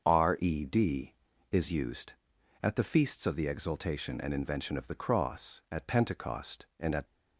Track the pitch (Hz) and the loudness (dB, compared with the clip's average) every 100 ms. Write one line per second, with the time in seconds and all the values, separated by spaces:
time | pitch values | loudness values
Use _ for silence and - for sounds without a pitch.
0 | 82 82 82 87 90 76 71 110 98 69 | 6 6 6 4 0 0 0 2 2 0
1 | - _ _ _ _ 95 78 80 62 62 | -6 _ _ _ _ 0 2 -2 -2 -6
2 | - - _ _ _ _ 104 113 110 160 | -12 -18 _ _ _ _ -2 0 2 2
3 | 143 - 98 76 73 73 85 76 85 73 | 2 0 -4 0 -2 -2 -4 -2 -2 -4
4 | - 62 71 71 69 71 - 71 - 80 | -6 -6 -2 -2 -2 -4 -2 -6 -6 -6
5 | - 113 65 - - - _ 80 - 120 | 0 2 2 -4 -14 -16 _ -8 0 2
6 | 120 92 - 58 - - - _ 80 76 | 2 -2 -6 -6 -8 -14 -16 _ -2 -2
7 | - _ _ | -4 _ _